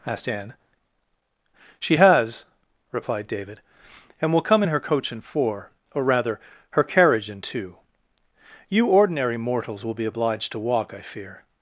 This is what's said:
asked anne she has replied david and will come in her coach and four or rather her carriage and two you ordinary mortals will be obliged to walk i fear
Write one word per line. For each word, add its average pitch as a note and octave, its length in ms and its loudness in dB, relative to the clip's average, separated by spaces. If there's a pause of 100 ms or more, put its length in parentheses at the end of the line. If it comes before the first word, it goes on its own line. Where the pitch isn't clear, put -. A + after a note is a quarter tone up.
asked A2+ 220 -4
anne G#2 260 -6 (1300)
she - 180 2
has D3+ 500 4 (460)
replied A2 360 -6
david G2+ 340 -8 (600)
and D#3+ 120 0
will E3 80 4
come G#3 220 2
in G3 60 0
her D3+ 120 -2
coach C#3 320 -2
and A2+ 120 -12
four A2 480 -4 (220)
or C#3 100 -4
rather A#2+ 360 0 (320)
her D3 120 2
carriage B2 460 4
and G2 120 -12
two F#2+ 360 -8 (920)
you A3+ 180 2
ordinary E3 500 2
mortals A2+ 480 -4
will A2+ 80 -4
be A2 120 -4
obliged A2 460 -2
to A2 80 -8
walk A2+ 340 -2
i G2 80 -16
fear F#2+ 420 -16 (180)